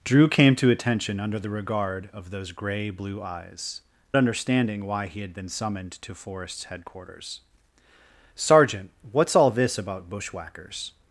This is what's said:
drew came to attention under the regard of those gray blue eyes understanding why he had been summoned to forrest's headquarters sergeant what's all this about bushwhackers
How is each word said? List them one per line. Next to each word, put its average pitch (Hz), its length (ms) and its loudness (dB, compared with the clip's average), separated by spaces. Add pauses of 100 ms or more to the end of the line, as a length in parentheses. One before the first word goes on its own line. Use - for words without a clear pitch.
drew 147 240 8
came 139 280 6
to 127 140 4
attention 117 500 0
under 107 200 -4
the 104 100 -8
regard 101 640 -4
of 92 180 -16
those 95 200 -10
gray 104 380 -4
blue 98 320 -8
eyes 90 600 -12 (360)
understanding 117 720 0
why 101 200 -4
he 95 140 -10
had 92 140 -10
been 95 140 -10
summoned 95 520 -6
to 95 140 -14
forrest's 92 500 -12
headquarters 90 760 -16 (960)
sergeant 135 560 4 (220)
what's 160 240 4
all 143 140 8
this 117 260 0
about 92 320 -8
bushwhackers 90 840 -12 (180)